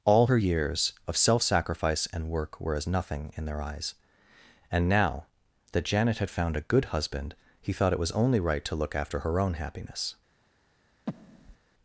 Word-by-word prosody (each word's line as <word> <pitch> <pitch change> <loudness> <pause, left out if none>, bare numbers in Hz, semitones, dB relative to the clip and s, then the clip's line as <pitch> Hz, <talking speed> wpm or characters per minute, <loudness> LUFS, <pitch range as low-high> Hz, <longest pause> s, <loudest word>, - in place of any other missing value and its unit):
All 110 +3 +7
her 125 -1 +5
years 85 -9 +2 0.2
of - - -3
self 115 +1 +6
sacrifice 80 -2 +2
and 80 -1 -6
work 80 -1 -5
were 80 -1 -2
as 75 0 -4
nothing 85 -5 -3
in 80 - -7
their 75 0 -5
eyes, 75 0 -6 0.8
and 85 0 +2
now 100 -4 +2 0.4
that - - 0
Janet 110 +2 +2
had 100 -4 -3
found 85 -2 -2
a 75 - -2
good 130 +8 +3
husband 75 -2 -4 0.3
he 100 - -3
thought 95 -1 +2
it - - -1
was 85 +2 -1
only 115 +2 +3
right 75 -5 -1
to - - -4
look 75 -1 -3
after 70 - -3
her 80 +5 -1
own 95 -2 +1
happiness. 75 -4 -6
85 Hz, 175 wpm, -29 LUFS, 75-100 Hz, 0.8 s, All